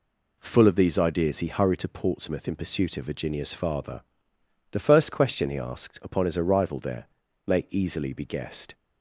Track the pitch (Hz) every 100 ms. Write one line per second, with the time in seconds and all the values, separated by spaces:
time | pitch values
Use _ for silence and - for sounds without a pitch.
0 | _ _ _ _ - 120 107 90 92 80
1 | 85 82 78 71 85 - 98 90 92 -
2 | 95 - - 73 - 85 104 - 87 -
3 | 67 71 78 76 69 - 87 73 - 62
4 | _ _ _ _ _ _ _ 101 - 151
5 | - - 135 - 69 69 62 64 - -
6 | - 98 90 82 87 98 90 69 65 60
7 | - _ _ _ - 92 - 101 90 80
8 | 69 65 71 76 60 - - - _ _